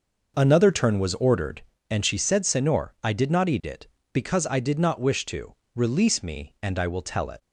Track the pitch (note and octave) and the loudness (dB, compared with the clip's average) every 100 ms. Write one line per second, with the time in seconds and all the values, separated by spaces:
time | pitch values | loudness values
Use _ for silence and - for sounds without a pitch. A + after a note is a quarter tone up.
0 | _ _ _ - C3+ D#3 G3+ - A#2+ G#2 | _ _ _ 2 6 8 6 4 0 2
1 | F#2+ - B2+ A2 D2 - - _ _ G#2+ | 0 0 2 2 0 -8 -20 _ _ -2
2 | - G#2 - G3+ F#3+ C3+ C#3+ A#2 - _ | -2 -2 0 0 0 0 0 0 -2 _
3 | A2+ G2+ C3+ F3 F#3 A#2 D2+ C2 - _ | -4 -2 0 2 0 -2 -4 -12 -18 _
4 | _ C3+ - F#3 E3 C3+ B2 D3 E3+ C3 | _ -14 -4 -2 0 -2 -2 0 0 0
5 | C3 C3 - D#2 A1 _ _ A#2+ A#2 C#3 | -2 -2 -6 -10 -10 _ _ -2 0 2
6 | A3+ - E2+ D2 D2 _ G2+ F#2 F2+ F2+ | 0 0 -6 -10 -12 _ -4 -2 -2 -4
7 | - F#2+ D2 B1 _ | -6 -6 -6 -10 _